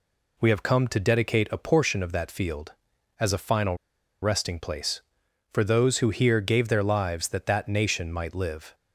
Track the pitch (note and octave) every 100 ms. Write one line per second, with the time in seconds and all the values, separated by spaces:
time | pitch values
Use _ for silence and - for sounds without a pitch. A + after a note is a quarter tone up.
0 | _ _ _ _ A2+ G#2 - B2+ B2+ G#2+
1 | F#2+ A#2 A2+ A2+ G#2 F#2 - D#3+ C3+ G2+
2 | F2 F2 E2 - F2+ D2 D#2 _ _ _
3 | _ _ G#2+ F#2+ - A2 G2+ F2 _ _
4 | _ _ G2+ G2+ - E2+ - D2+ - -
5 | _ _ _ _ _ - G#2 A#2 B2+ B2
6 | A#2 G2 B2 A2+ G2+ A#2 A2+ A2 G2+ G#2
7 | F#2 E2+ - F#2+ - G#2 - G#2 G#2+ -
8 | E2+ E2+ E2 F2+ F2+ D#2 - _ _